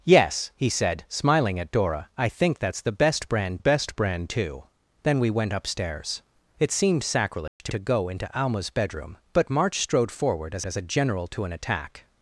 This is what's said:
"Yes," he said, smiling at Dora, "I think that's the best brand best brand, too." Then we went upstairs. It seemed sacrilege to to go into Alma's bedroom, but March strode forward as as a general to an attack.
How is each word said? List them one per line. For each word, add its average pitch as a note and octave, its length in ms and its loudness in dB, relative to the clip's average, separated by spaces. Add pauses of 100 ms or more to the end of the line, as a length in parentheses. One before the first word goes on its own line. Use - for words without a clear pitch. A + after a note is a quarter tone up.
"Yes," D3 520 6
he C3 140 0
said, F2 380 0
smiling C#3 520 2
at F2 120 -6
Dora, E2+ 460 0
"I B2 100 0
think E3+ 320 0
that's F#2+ 220 -4
the A#2+ 100 -2
best D3 380 0
brand F#2+ 320 -2
best C#3+ 400 0
brand, F2+ 340 -2
too." D2+ 340 -4 (380)
Then D3 160 2
we A#2+ 120 2
went G#2+ 220 0
upstairs. - 720 -6 (380)
It D3+ 120 2
seemed F3+ 320 2
sacrilege F#2 600 -4
to - 80 -6
to A2 100 -4
go G2 300 0
into F#2 200 -6 (100)
Alma's A#2+ 320 -2
bedroom, F2+ 460 -4 (160)
but - 180 2
March D#3 300 0
strode A#2+ 320 2
forward E2 420 -2
as F#2+ 120 -6
as F#2+ 120 -4
a G2+ 40 -2
general F#2+ 480 0
to G#2+ 160 -4
an F2 60 -4
attack. E2 540 -6 (160)